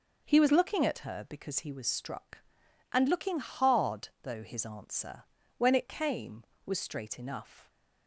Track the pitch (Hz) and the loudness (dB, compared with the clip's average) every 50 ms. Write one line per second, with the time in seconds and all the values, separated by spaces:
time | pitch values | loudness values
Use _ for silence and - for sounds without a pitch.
0 | _ _ _ _ _ - - 302 302 269 285 330 359 - - 370 262 165 - - | _ _ _ _ _ 4 6 6 8 8 6 6 6 4 2 2 2 2 0 -2
1 | - 123 95 92 107 - 151 - - 156 139 - - 151 139 139 120 - - - | -8 -8 -6 -6 -8 -10 -12 -10 -8 -6 -6 -6 -6 -6 -8 -6 -4 -4 -4 -4
2 | - - - - _ _ - - _ _ _ _ _ _ _ _ _ _ - 254 | -6 -8 -10 -10 _ _ -20 -20 _ _ _ _ _ _ _ _ _ _ 2 2
3 | 262 262 349 349 - 381 359 302 233 - - - 262 262 254 208 143 113 110 104 | 4 4 2 0 0 -2 -2 -2 -4 -6 -2 2 4 4 6 4 4 2 -2 -4
4 | - - _ _ - 139 120 110 107 - - 113 - 110 107 104 - - - - | -10 -16 _ _ -10 -8 -8 -8 -8 -8 -6 -6 -6 -6 -8 -10 -10 -8 -8 -8
5 | - 73 - - - _ _ _ _ _ _ _ 240 254 262 254 - - - - | -8 -8 -12 -14 -16 _ _ _ _ _ _ _ 2 4 4 2 0 -2 -8 -4
6 | 311 302 240 143 107 104 107 113 - _ _ _ _ - 190 - - - - 127 | -2 -2 -2 -4 -6 -10 -12 -14 -16 _ _ _ _ -4 -4 -4 -4 -6 -6 -8
7 | 107 107 - - 123 135 139 107 107 - - - - _ _ _ _ _ _ _ | -6 -8 -10 -10 -8 -8 -8 -8 -10 -14 -20 -20 -20 _ _ _ _ _ _ _
8 | _ | _